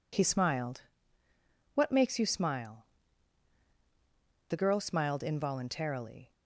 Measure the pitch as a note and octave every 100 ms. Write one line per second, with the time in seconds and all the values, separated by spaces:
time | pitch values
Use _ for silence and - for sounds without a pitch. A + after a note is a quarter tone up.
0 | _ - F#3 - F3+ C3 B2 B2+ - _
1 | _ _ _ _ _ _ _ - D4 C4
2 | B3+ - A3 - E3+ C3+ A2+ A2+ _ _
3 | _ _ _ _ _ _ _ _ _ _
4 | _ _ _ _ _ E3 G3 G#3 - F3
5 | D3 C#3+ - D3+ C#3+ C3+ B2 - D#3 C3
6 | A2+ - C3 _